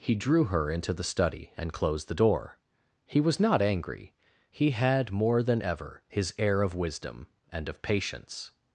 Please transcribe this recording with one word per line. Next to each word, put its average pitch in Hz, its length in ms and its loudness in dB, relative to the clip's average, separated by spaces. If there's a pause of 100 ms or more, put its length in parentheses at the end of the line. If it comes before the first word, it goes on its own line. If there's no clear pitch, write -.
He 120 120 2
drew 139 300 2
her 82 260 0
into 87 220 -2
the 87 100 -4
study - 520 -2
and 85 160 -6
closed 78 360 -2
the - 80 -4
door. 107 420 2 (500)
He - 140 2
was 151 180 0
not 196 220 4
angry. 87 540 -2 (360)
He 151 200 0
had 131 420 0
more 113 300 2
than 117 200 0
ever 80 480 -6
his 95 300 -2
air 101 240 2
of 90 140 0
wisdom 78 500 -6 (240)
and 82 200 -6
of - 120 -12
patience. - 680 -4 (220)